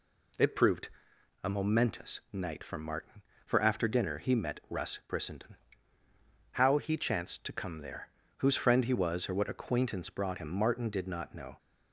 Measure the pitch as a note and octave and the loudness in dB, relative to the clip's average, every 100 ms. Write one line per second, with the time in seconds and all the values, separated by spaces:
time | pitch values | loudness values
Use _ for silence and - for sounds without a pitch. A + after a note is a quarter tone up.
0 | _ _ _ - C#3+ - A2+ F2+ - - | _ _ _ 0 0 6 4 4 -6 -16
1 | _ _ _ _ G2 G2+ G2 A2 A#2 - | _ _ _ _ -2 0 2 4 2 0
2 | - - _ G2 F2+ - - D#2 D#2 D#2 | -8 -10 _ -4 -4 -4 -8 -8 -4 -6
3 | - G2+ _ _ - A2 G#2+ - A2+ A#2+ | -8 -20 _ _ -2 2 2 2 0 2
4 | F#2 D2 C3 B2 D#2 - _ E2 D2 - | 0 -2 0 0 0 -6 _ -4 -2 -6
5 | _ E2 - D2 - - _ _ _ _ | _ -4 -4 -10 -14 -20 _ _ _ _
6 | _ _ _ _ _ - C3 C#3+ - D#3 | _ _ _ _ _ 2 4 4 0 -2
7 | - F#2 F2 - - - F#2 D#2+ C#2+ C#2 | 0 -2 -2 -6 -6 -6 -6 -6 -8 -10
8 | - _ _ _ C#3 C3+ B2+ B2 A#2 A#2 | -14 _ _ _ 2 4 6 6 4 2
9 | F2 F2 - F#2+ G2+ - - B2 B2+ F#2+ | 2 0 -2 0 -2 -4 -2 0 0 -2
10 | - - G2 F#2 D#2 F#2 A2 - A#2 G2+ | -6 -4 -4 -4 -4 0 0 0 -2 -2
11 | F2+ E2+ E2+ E2 C2+ C2+ _ _ _ | -4 -6 -6 -8 -12 -12 _ _ _